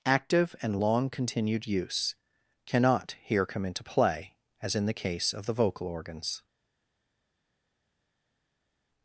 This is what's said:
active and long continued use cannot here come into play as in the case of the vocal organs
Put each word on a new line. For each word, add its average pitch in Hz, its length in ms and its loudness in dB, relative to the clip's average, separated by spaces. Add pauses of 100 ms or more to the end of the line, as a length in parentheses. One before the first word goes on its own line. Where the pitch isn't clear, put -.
active 165 580 2
and 104 180 0
long 117 300 2
continued 113 580 -2
use - 480 -2 (500)
cannot 123 560 2
here 98 240 2
come 98 200 -6
into 90 180 -8
play 90 540 0 (240)
as 101 120 -4
in 104 120 2
the 107 80 0
case - 400 -4
of 104 120 -10
the 120 80 -2
vocal 110 340 0
organs 82 540 -8 (2750)